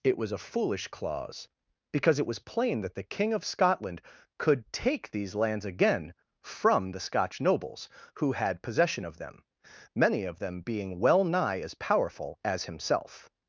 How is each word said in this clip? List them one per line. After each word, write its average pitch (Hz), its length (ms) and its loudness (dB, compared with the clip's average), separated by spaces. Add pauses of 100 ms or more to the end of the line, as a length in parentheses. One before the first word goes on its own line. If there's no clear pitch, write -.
It 131 140 4
was 107 140 -4
a 101 80 -2
foolish 180 480 -2
clause, 73 600 -6 (440)
because 147 260 4
it 143 80 0
was 107 140 -4
plain 220 420 -2
that 92 140 -6
the 98 80 -8
King 214 300 -2
of 214 120 -4
Scotland 110 560 0 (380)
could 135 340 2
take - 380 -2
these 101 240 -4
lands 107 300 2
again 92 480 0 (280)
from 127 500 2
the 92 80 -6
Scotch 95 400 -2
nobles 127 480 0 (280)
who 143 160 0
had 104 320 -2
possession 120 420 0
of 82 140 -10
them, - 260 -12 (500)
many 147 300 2
of 85 160 -6
them 90 220 -4
being 95 380 -4
well 160 240 6
nigh 160 360 0
as 78 140 -8
powerful 87 680 -2
as 95 200 -2
himself. - 680 -4 (200)